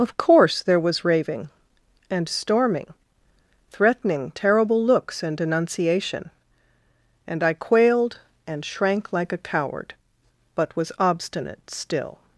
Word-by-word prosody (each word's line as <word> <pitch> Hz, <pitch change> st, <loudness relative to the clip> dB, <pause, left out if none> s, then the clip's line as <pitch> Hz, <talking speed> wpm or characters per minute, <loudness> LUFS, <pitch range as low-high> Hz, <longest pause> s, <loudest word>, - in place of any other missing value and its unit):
"Of 240 Hz, -, -2 dB
course, 335 Hz, -3 st, +6 dB
there 180 Hz, -2 st, +4 dB
was 170 Hz, 0 st, -1 dB
raving, 160 Hz, -2 st, 0 dB, 0.6 s
and 180 Hz, -3 st, -2 dB
storming, 230 Hz, +9 st, -1 dB, 0.8 s
threatening, 200 Hz, -, +1 dB
terrible 220 Hz, +2 st, +2 dB
looks 255 Hz, +2 st, +1 dB
and 160 Hz, -3 st, -5 dB
denunciation, 170 Hz, +3 st, -2 dB, 1.0 s
and 165 Hz, 0 st, -5 dB
I 165 Hz, 0 st, +3 dB
quailed 235 Hz, +6 st, +3 dB, 0.3 s
and 150 Hz, -2 st, -8 dB
shrank 195 Hz, +1 st, -2 dB
like 175 Hz, -1 st, -2 dB
a 180 Hz, -, -3 dB
coward, -, -, -5 dB, 0.6 s
but 160 Hz, -2 st, -2 dB
was 165 Hz, 0 st, -3 dB
obstinate 180 Hz, -3 st, -3 dB
still. -, -, -6 dB
180 Hz, 115 wpm, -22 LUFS, 165-225 Hz, 1.0 s, course